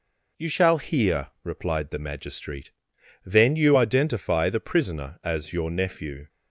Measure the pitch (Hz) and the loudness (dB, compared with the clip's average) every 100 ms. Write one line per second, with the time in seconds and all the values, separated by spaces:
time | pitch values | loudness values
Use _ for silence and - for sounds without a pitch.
0 | _ _ _ _ 160 - 170 160 - 147 | _ _ _ _ -6 2 4 4 0 0
1 | 101 78 69 _ 87 80 90 80 76 87 | 2 0 -6 _ -10 -6 -2 -2 -4 -6
2 | 76 73 - - - 69 - _ _ _ | -6 -8 -8 -10 -8 -12 -12 _ _ _
3 | _ _ 95 107 120 156 147 139 113 127 | _ _ 2 4 4 4 4 4 4 2
4 | 151 117 - 82 87 110 - 170 104 78 | 0 -4 0 0 0 -2 -2 -2 -2 -6
5 | 69 80 87 80 73 85 80 87 92 - | -8 -8 -4 -4 -4 -4 -2 -2 -4 -4
6 | 76 69 73 _ _ | -10 -10 -14 _ _